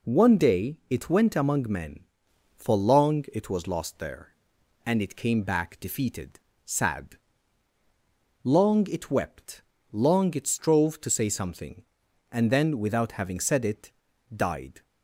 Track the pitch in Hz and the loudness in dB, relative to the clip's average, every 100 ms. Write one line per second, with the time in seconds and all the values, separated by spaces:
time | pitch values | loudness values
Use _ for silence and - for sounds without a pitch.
0 | - 131 240 208 143 90 117 156 _ 123 | 0 4 6 6 6 2 -2 -8 _ -6
1 | - 180 226 160 143 143 117 95 78 71 | 0 2 2 2 0 0 -2 -4 -6 -14
2 | _ _ _ _ _ _ - 104 101 139 | _ _ _ _ _ _ 0 0 4 4
3 | 147 151 - 107 - 92 87 85 80 - | 4 -2 -4 -10 -6 -6 -4 -6 -6 -12
4 | 78 65 - _ _ _ _ _ - 117 | -12 -12 -20 _ _ _ _ _ -2 -2
5 | 98 - 120 113 101 90 87 - 95 - | -2 -4 -2 0 0 -4 -4 -10 -10 -4
6 | 123 - 67 - _ _ - - 98 71 | -6 -6 -16 -20 _ _ -10 -2 -2 -4
7 | 78 - _ _ _ _ _ _ _ _ | -14 -20 _ _ _ _ _ _ _ _
8 | _ _ _ _ 127 156 202 214 175 160 | _ _ _ _ 2 4 4 2 0 -6
9 | - 135 80 _ - - _ _ _ 104 | -2 -2 -2 _ -20 -20 _ _ _ 0
10 | 131 190 190 139 - - - 156 156 - | 2 2 0 -2 -6 -4 2 4 4 -2
11 | - - 107 - 92 - 69 - _ _ | -6 -2 -2 -2 -6 -8 -14 -14 _ _
12 | _ _ _ 117 117 131 156 135 104 117 | _ _ _ 0 2 2 2 -2 -2 -2
13 | 117 - 95 92 - 143 110 104 - _ | -2 -6 -6 -4 -2 0 -2 -6 -14 _
14 | _ _ _ 107 95 78 65 - _ _ | _ _ _ -4 -4 -4 -10 -18 _ _